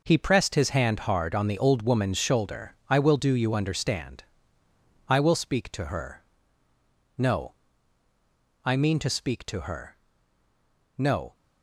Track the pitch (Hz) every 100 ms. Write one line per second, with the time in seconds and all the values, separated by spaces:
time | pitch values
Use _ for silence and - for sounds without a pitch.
0 | - 160 - 190 - - 131 135 120 104
1 | - 92 82 104 104 101 135 131 107 117
2 | 98 92 - 127 101 113 110 _ _ 139
3 | 147 143 139 127 113 107 95 90 - 95
4 | 69 - _ _ _ _ _ _ _ _
5 | - 131 151 170 - 127 - - 73 92
6 | 65 - _ _ _ _ _ _ _ _
7 | _ - 127 92 64 _ _ _ _ _
8 | _ _ _ _ _ _ 127 131 151 156
9 | 135 - - 117 - 95 73 76 62 _
10 | _ _ _ _ _ _ _ _ _ -
11 | 139 104 60 _ _ _